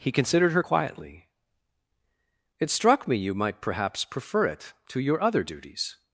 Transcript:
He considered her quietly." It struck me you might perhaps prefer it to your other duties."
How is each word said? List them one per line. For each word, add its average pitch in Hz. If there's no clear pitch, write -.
He 135
considered 170
her 170
quietly." 80
It 156
struck -
me 131
you 98
might 101
perhaps 98
prefer 202
it -
to 131
your 147
other 202
duties." 73